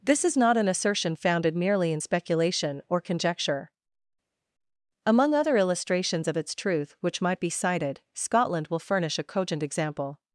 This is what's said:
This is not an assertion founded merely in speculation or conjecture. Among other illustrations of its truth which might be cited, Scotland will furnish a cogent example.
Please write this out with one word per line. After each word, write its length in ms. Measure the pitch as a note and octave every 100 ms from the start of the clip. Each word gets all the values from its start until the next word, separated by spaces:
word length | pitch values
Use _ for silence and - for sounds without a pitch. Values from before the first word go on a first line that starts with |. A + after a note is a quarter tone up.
This 220 | - D4
is 100 | F4
not 220 | C#4 A#3 A#3
an 100 | G3+
assertion 480 | F#3 G#3 G3+ E3+
founded 400 | D#3+ F3+ E3+ E3
merely 360 | E3+ F3+ G3+ E3+
in 100 | D#3
speculation 800 | - F3 - E3 E3+ - D3+ C#3 -
or 140 | F3
conjecture. 680 | - E3+ E3+ E3+ - C#3 D#3+ _ _ _ _ _ _ _ _ _ _ _ _ _ -
Among 260 | A#3 D4
other 240 | D4 D4+ A#3+
illustrations 720 | F#3 F3+ - F#3 F#3 E3+ D#3+
of 80 | D#3+
its 180 | D#3
truth 400 | - G3+ D#3+ C#3+ -
which 220 | F3 -
might 180 | F3+ F#3
be 80 | F3
cited, 540 | - F#3 F3+ C#3+ D3 _
Scotland 560 | - - A3+ B3 E3+ D#3
will 100 | E3
furnish 400 | - G3 D#3+ -
a 60 |
cogent 380 | - G3+ F#3 D#3
example. 580 | D3 - D3+ D3 C#3 D3 _